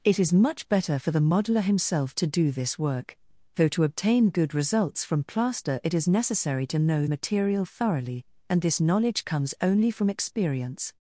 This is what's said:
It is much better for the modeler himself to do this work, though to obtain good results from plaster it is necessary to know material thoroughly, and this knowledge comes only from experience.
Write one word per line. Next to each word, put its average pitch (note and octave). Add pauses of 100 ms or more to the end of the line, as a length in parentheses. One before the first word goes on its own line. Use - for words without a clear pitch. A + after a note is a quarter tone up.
It G3+
is F3
much A#3
better F3+
for D3
the D#3
modeler G#3
himself F3+
to -
do D#3
this B2+
work, C#3 (380)
though D#3+
to D#3+
obtain G#3+
good D#3+
results D3+
from D3
plaster A3+
it E3
is E3
necessary F3
to D#3
know D#3
material G3+
thoroughly, B2+ (240)
and F3+
this E3
knowledge G#3
comes C#3
only G#3
from G3+
experience. C3+ (200)